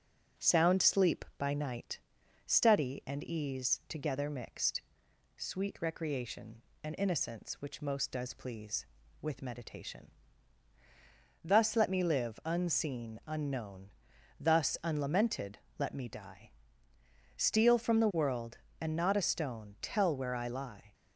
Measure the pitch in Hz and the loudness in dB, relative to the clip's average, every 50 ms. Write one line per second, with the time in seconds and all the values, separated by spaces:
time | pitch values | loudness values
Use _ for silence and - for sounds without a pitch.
0 | _ _ _ _ _ _ _ _ - - - 165 165 175 185 190 - - - 196 | _ _ _ _ _ _ _ _ 0 2 4 6 6 6 4 6 4 4 4 6
1 | 190 180 - - - - - _ 143 143 143 143 147 135 120 120 - _ - - | 4 4 4 0 -6 -16 -6 _ -2 -2 0 -2 -2 -4 -4 -6 -8 _ -12 -12
2 | _ _ _ _ _ _ _ _ _ - - - - 233 214 170 143 123 135 - | _ _ _ _ _ _ _ _ _ 0 0 6 8 8 6 6 4 -2 -4 -6
3 | _ - 143 143 151 - 165 160 147 139 131 131 127 - - - _ _ - 151 | _ -6 -4 -4 -4 -4 -2 -2 -2 -2 -4 -2 0 -2 -2 -2 _ _ -10 -4
4 | 135 151 135 139 143 147 147 131 110 - _ - - - - - _ _ _ _ | -2 -2 -2 0 -2 -2 -4 -6 -6 -8 _ -2 -2 -2 -2 -4 _ _ _ _
5 | _ _ _ _ _ _ _ - - - - 180 196 202 - - - 160 - - | _ _ _ _ _ _ _ -10 -10 -6 -4 -2 -2 -2 -2 -4 -4 -4 -4 -2
6 | 165 156 143 131 123 - - 110 107 107 113 117 _ _ - _ - 151 - - | -2 -2 -2 -2 -2 -6 -8 -10 -10 -14 -14 -16 _ _ -20 _ -8 -6 -2 0
7 | 202 196 170 - - - 117 107 - - - - - 139 - - 147 147 139 139 | 0 0 2 0 -2 -6 -8 -10 -10 -12 -10 -8 -8 -10 -8 -6 -4 -4 -2 -2
8 | - - - 127 127 123 - - - 131 117 110 107 104 - - - - - - | -4 -4 -4 -6 -6 -6 -8 -8 -8 -8 -8 -8 -8 -6 -8 -8 -8 -10 -20 -20
9 | - - - - - 156 143 - 131 127 117 123 113 - - 92 - - - - | -20 -20 -18 -8 -6 -6 -6 -4 -8 -8 -8 -8 -10 -12 -12 -10 -10 -10 -12 -12
10 | - - - - - _ _ _ _ _ _ _ _ _ _ - - - - - | -16 -18 -20 -20 -20 _ _ _ _ _ _ _ _ _ _ -20 -20 -20 -20 -20
11 | - - - - _ _ _ _ - 160 196 220 220 - - 226 214 - 190 185 | -20 -20 -20 -20 _ _ _ _ 0 6 6 6 6 4 2 2 2 4 4 2
12 | 180 175 156 131 120 117 113 - _ 160 170 175 180 170 - - - 151 131 120 | 2 4 2 2 2 -2 -6 -6 _ -2 0 0 0 0 -2 -2 -2 -4 -4 -4
13 | 117 113 110 - - 156 156 156 147 143 139 127 110 101 98 95 95 98 - _ | -6 -8 -10 -12 -8 -6 -4 -2 -2 -2 -2 -2 -4 -6 -10 -12 -14 -16 -20 _
14 | _ _ _ - - _ _ - 139 160 160 165 143 - - - - 170 156 147 | _ _ _ -20 -20 _ _ 0 4 4 4 4 4 0 -4 -2 -2 -2 0 0
15 | 143 143 156 190 226 226 - - 101 98 104 - _ _ _ - 147 - - 139 | 0 2 2 2 2 2 0 -4 -6 -8 -8 -14 _ _ _ -4 -4 -4 -2 -6
16 | 127 117 - 110 98 92 95 - 110 - - - - - _ _ - _ - _ | -6 -6 -8 -10 -12 -12 -16 -16 -20 -20 -20 -20 -20 -20 _ _ -20 _ -20 _
17 | - _ - - - - - - - - - 220 226 233 240 226 - - 226 226 | -20 _ -20 -20 -20 -20 -8 -4 -4 0 4 6 6 8 6 6 4 2 4 4
18 | 226 214 185 165 151 139 127 120 117 117 - - - - - - 160 156 156 165 | 4 4 4 2 2 2 0 -2 -4 -6 -10 -16 -20 -20 -8 -6 -4 -2 0 0
19 | 170 185 202 208 - - - - 160 135 117 113 107 104 107 - - - - 214 | 0 2 2 2 0 0 -2 -2 -4 -4 -4 -8 -10 -12 -12 -12 -12 -4 0 2
20 | 196 175 147 131 131 127 127 120 120 120 117 131 139 123 107 92 - - _ _ | 2 4 2 0 -2 -2 -2 -2 -2 -2 -2 -4 -6 -6 -10 -14 -20 -20 _ _
21 | _ _ _ | _ _ _